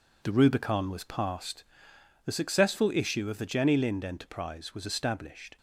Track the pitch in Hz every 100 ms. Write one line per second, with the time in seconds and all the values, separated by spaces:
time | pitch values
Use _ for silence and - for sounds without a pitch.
0 | _ _ - 107 139 131 - 104 95 90
1 | - - 98 90 - - _ _ - -
2 | _ _ - - 156 - 196 - 214 170
3 | - 117 104 107 107 127 139 143 127 98
4 | 92 92 - - 82 80 - 107 101 -
5 | 123 107 78 - - -